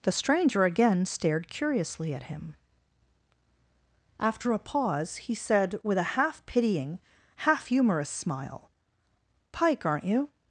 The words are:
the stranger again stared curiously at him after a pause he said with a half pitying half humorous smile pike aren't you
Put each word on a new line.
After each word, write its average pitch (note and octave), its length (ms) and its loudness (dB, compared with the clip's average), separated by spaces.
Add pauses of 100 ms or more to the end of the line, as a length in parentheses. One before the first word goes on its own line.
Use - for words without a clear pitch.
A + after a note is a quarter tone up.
the G3 80 2
stranger C#4 520 2
again F#3 420 4
stared D#3+ 420 -2
curiously F3+ 640 -4
at C3 100 -8
him D3+ 320 -12 (1600)
after A3 320 -2
a G#3+ 80 0
pause F3 580 -2
he - 180 -6
said G3+ 480 0
with G3+ 140 0
a F3+ 200 -2
half D4+ 280 -2
pitying F3+ 540 0 (380)
half - 300 0
humorous A3+ 420 2
smile - 640 -8 (800)
pike E4 340 0
aren't D3+ 200 0
you B3 240 0 (220)